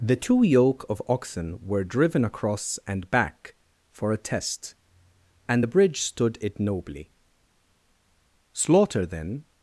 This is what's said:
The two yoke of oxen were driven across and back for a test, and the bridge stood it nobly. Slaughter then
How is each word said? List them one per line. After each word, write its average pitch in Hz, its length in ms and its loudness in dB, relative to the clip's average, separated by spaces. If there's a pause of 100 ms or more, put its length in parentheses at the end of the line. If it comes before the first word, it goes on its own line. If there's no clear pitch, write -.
The 120 120 2
two 254 260 2
yoke 131 480 4
of 104 180 -4
oxen 90 540 -4
were 98 220 -2
driven 131 420 0
across - 640 -4
and 95 240 -6
back - 420 -2 (380)
for 104 200 -4
a 110 60 -2
test, - 560 -8 (720)
and 120 160 2
the 117 60 2
bridge 175 320 2
stood - 420 -2
it 104 160 -4
nobly. 90 540 -4 (1400)
Slaughter 156 520 2
then 85 380 -8 (200)